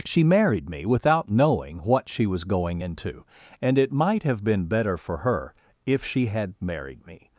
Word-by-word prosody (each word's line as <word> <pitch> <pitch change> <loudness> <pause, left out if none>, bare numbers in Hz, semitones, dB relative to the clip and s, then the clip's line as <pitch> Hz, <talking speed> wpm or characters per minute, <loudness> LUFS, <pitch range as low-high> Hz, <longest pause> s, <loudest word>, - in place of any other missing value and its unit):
She 170 - +3
married 190 - +4
me 85 0 -9
without 150 +7 +3
knowing 105 - +2
what 130 +7 +1
she 115 - 0
was 90 -4 -2
going 90 -2 -2
into, 90 -3 -8 0.4
and 130 +1 +2
it 135 0 +4
might 200 +9 +1
have 125 -8 -1
been 105 -5 +1
better 105 -2 0
for - - -7
her - - -2 0.3
if 135 0 +1
she 130 -2 0
had 105 -3 -4
married 80 -8 -8
me." - - -21
110 Hz, 185 wpm, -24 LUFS, 90-135 Hz, 0.4 s, married